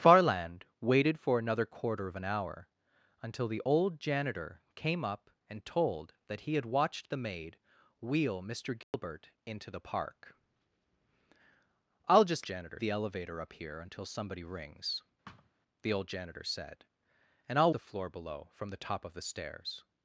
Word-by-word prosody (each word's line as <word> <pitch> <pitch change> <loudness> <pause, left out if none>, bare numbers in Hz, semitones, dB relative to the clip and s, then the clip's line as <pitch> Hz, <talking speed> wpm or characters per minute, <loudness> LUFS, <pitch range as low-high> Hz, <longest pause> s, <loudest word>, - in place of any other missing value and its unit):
Farland 100 - +9
waited 135 +7 +6
for 130 -4 +4
another 115 0 +1
quarter 110 -5 -3
of 95 - -9
an 95 - -7
hour, 100 -3 -3 0.5
until 115 +2 -3
the 110 -1 -3
old 160 +5 +4
janitor 140 -6 -1
came 165 +2 0
up 100 0 -5 0.2
and 105 0 -11
told 155 - 0
that 105 0 -6
he 150 +8 -2
had 145 - +2
watched 140 +8 +1
the 140 -3 -2
maid 85 -7 -6 0.4
wheel 135 -5 +1
Mister 115 +6 -5
Gilbert 115 - -9 0.2
into 110 -3 -9
the - - -9
Park. - - -6 1.7
"I'll 215 - +11
just 165 -3 -1
janitor 90 0 -8
the 115 -1 0
elevator 95 -6 -3
up - - -14
here 80 -1 -10
until 95 +3 -11
somebody 95 -5 -6
rings," 85 -4 -4 0.8
the 110 - +1
old 95 -2 -1
janitor 90 -4 -8
said, - - -5 0.6
"and - - 0
I'll 165 +2 +9
the - - -5
floor 95 -3 -6
below 85 -1 -10
from 105 - -8
the 95 - -10
top - - -3
of - - -11
the - - -10
stairs. - - -6
110 Hz, 160 wpm, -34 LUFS, 95-140 Hz, 1.7 s, I'll